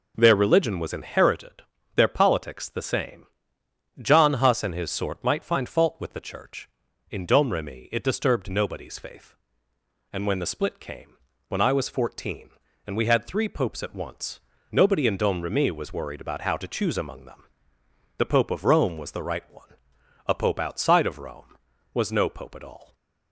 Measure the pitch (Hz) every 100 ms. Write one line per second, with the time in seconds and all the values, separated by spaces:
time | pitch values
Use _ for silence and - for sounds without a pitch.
0 | _ - 117 101 101 180 143 90 82 85
1 | - - 160 87 - - _ _ _ -
2 | 113 - 196 113 - - - - - 110
3 | 69 - - _ _ _ _ _ _ -
4 | 113 156 151 135 131 117 101 85 82 -
5 | 80 - 120 156 - 165 123 - 165 -
6 | - - - - - - - _ _ _
7 | _ 101 87 127 143 87 76 64 - 117
8 | 135 - 135 117 98 98 104 78 76 -
9 | - - - _ _ _ _ _ _ _
10 | _ 98 101 95 87 - 196 _ - 64
11 | 65 _ _ _ _ 95 113 139 - -
12 | 117 - 110 78 - _ _ _ - 101
13 | 113 117 - 202 220 - 120 - - 98
14 | 73 - - - _ _ _ 113 190 170
15 | 127 98 104 90 85 117 135 78 76 87
16 | 76 73 80 76 98 80 90 - 196 92
17 | 76 67 65 - _ _ _ _ _ _
18 | _ - 123 139 - 85 95 160 104 80
19 | 73 - 80 87 _ - _ _ _ _
20 | _ _ - 95 104 85 82 - - 175
21 | 110 73 67 57 - _ _ _ _ 123
22 | 104 110 90 - 64 - 67 - - _
23 | _ _ _